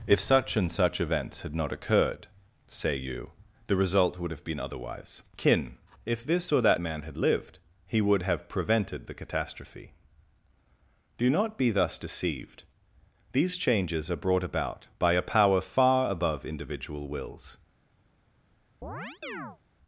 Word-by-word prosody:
If 100 - +6
such 130 +6 +4
and 90 -6 +1
such 90 -1 +2
events 80 -4 -2
had 75 - -8
not 80 -3 -2
occurred, - - +1 0.4
say - - 0
you, 65 -1 -7 0.4
the 100 - +2
result 95 -1 +3
would 85 -2 -5
have 75 - -9
been 80 -3 -4
otherwise;, - - -8
kin 60 0 +2 0.3
if 115 +1 -3
this 175 +1 +2
or 135 - +5
that 110 -6 +5
man 80 -3 -5
had 80 - -11
lived, - - 0 0.3
he 110 -2 +1
would 100 -3 +3
have 90 -4 -2
prevented 110 -2 -1
the - - -9
catastrophe. - - -7 1.2
Do 125 +1 +3
not 215 +9 +1
be 125 -3 +3
thus 100 -4 +2
deceived. - - -2 0.7
These 180 +7 +4
changes 90 - 0
are 85 - -1
brought 90 +4 +1
about 90 - -4
by 85 -1 +4
a 90 - +4
power 100 -1 +4
far 130 +3 +3
above 80 -6 -2
individual 75 -1 -7
wills. 75 - -9
95 Hz, 140 wpm, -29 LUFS, 80-115 Hz, 1.2 s, If